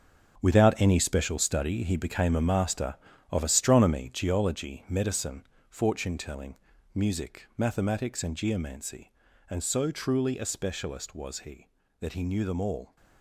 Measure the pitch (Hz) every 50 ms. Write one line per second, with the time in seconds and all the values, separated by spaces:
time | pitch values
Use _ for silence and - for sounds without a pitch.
0 | _ - _ _ _ _ _ - - 92 87 107 107 110 - - 101 98 92 85
1 | - - - 85 - - 85 76 - - - 76 71 78 98 117 87 82 98 80
2 | 76 78 - - 90 87 82 80 82 85 95 95 92 - - - 76 65 - _
3 | _ - - _ _ _ 87 87 80 78 - - - - 131 127 107 87 78 67
4 | 64 62 - - - 87 90 101 104 92 76 - - 69 69 67 - - 87 95
5 | 107 104 92 - - 76 67 71 _ _ _ _ _ _ - - 117 110 104 -
6 | - 95 85 78 - - 73 69 69 69 67 _ _ _ _ _ _ _ _ 98
7 | 101 104 92 85 69 - - - - _ _ - 117 117 - - 98 104 107 104
8 | 127 120 - - - 85 80 - 107 110 110 92 80 69 65 71 - - - -
9 | - _ _ _ _ _ _ _ _ _ 90 87 - - - 127 139 156 156 -
10 | - 135 131 131 131 131 127 - - - - - - 95 87 - - 82 69 64
11 | - - - 76 71 67 65 - - 73 69 - - _ _ _ _ _ _ _
12 | 87 82 - 92 90 90 95 104 107 92 90 87 98 104 80 64 64 _ _ _
13 | _ _ _ _